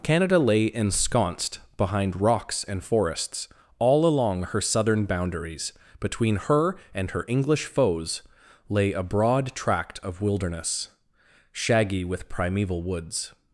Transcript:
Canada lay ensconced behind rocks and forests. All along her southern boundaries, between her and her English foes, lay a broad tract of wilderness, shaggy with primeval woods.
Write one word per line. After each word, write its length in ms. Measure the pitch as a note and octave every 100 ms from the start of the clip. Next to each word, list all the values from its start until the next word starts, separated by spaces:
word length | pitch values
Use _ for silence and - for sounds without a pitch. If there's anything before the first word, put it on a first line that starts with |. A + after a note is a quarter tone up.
Canada 360 | - D#3+ F#3 F#3
lay 340 | B2+ G#2+ A2
ensconced 840 | A#2 G#2 - - B2 F2+ E2 - - - -
behind 420 | G2 G#2 G2 F#2+
rocks 440 | G#2 A2 - -
and 200 | - F#2+
forests. 640 | - A2+ E2+ D2+ - - - - _ _
All 260 | A#2+ D3
along 380 | E3 C#3+ A2+ F#2
her 180 | F2+ G#2+
southern 440 | - A2+ A2 A2
boundaries, 680 | G2+ F2+ F2+ E2+ E2 D#2+ - - - -
between 360 | G#2 - A2+ G#2
her 400 | - D3 E3+ F3+ -
and 180 | G2+ F#2
her 120 | F#2 E2+
English 380 | B2+ C#3 D3+ -
foes, 560 | - A#2+ E2 D#2+ - - _ - - _
lay 240 | G2+ G2+
a 100 | F#2+
broad 540 | F2+ G#2 A2+ C3 C3 -
tract 440 | - F#2 - -
of 200 | G2 E2+
wilderness, 680 | G2+ G2+ F2+ E2 - - - _ _ _ _ _ _
shaggy 520 | - - A2+ G#2+ G2
with 240 | F2+ F2+ -
primeval 540 | - F2+ F#2+ G2+ F2
woods. 520 | F2 F2+ D#2+ - - _ _